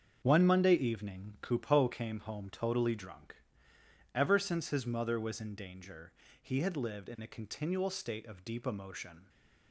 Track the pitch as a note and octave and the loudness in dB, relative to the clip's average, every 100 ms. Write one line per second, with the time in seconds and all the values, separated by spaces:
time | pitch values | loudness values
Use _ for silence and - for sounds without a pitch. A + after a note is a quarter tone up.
0 | _ _ B2 D#3+ F3+ F#3 F#3 F3 B2 A2 | _ _ 4 6 8 6 6 6 4 -2
1 | G2+ F#2+ G2+ G#2+ - A#2+ - D3 B2+ - | -6 -8 -12 -12 -2 -2 6 6 6 0
2 | A2+ A2 - G#2+ G2 - A#2 A#2+ A#2 A2 | -4 -4 -6 -8 -8 -2 0 2 2 0
3 | F#2+ D2+ - - _ _ _ _ - _ | -6 -14 -18 -20 _ _ _ _ -20 _
4 | _ B2+ C#3+ G3 - E3+ - C#3+ A#2+ A#2 | _ 0 4 2 2 -4 0 -2 -2 -2
5 | A#2 A#2 A2 G#2+ G#2+ G2 F#2+ F#2 F#2 E2 | 0 -2 -2 -6 -8 -8 -10 -12 -14 -14
6 | E2 _ - - - C3 F3+ E3 A#2 G#2 | -16 _ -20 -20 -4 -2 0 -2 -4 -6
7 | G2 A#2 A2 - G#2+ - D#3 F#3 F#3 F#3 | -10 -10 -10 -10 -10 -6 -2 0 -2 -4
8 | - A2 A#2 F#2 G2+ A#2 B2 G2+ F#2+ F#2 | -6 -8 -8 -12 -8 -4 -4 -4 -8 -10
9 | F2+ E2+ F#2 _ _ _ _ | -12 -16 -20 _ _ _ _